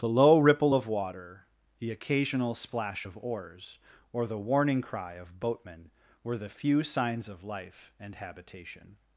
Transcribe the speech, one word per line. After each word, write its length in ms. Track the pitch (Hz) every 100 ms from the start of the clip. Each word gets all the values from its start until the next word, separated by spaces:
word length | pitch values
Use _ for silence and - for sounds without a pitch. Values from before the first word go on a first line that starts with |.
The 80 | 117
low 300 | 117 143 160
ripple 360 | 147 147 147
of 140 | 135 110
water, 580 | 107 95 92 90 98 _ _ _ _
the 120 | 117
occasional 640 | 110 - 139 139 131 123 117
splash 500 | - 120 104 98
of 140 | 98 90
oars, 600 | 120 110 85 87 - - _ - _
or 160 | 120 117
the 100 | 110
warning 420 | 104 139 143 131
cry 340 | - 110 90
of 260 | 87 87 90
boatmen 500 | 120 117 90 82 82 _ _ _
were 160 | 117 120
the 100 | 101
few 360 | - 143 147
signs 440 | 156 147 120 117 117
of 160 | 90
life 480 | 101 101 90 - - _
and 140 | 101
habitation. 840 | 98 95 85 82 92 85 - 85 104 _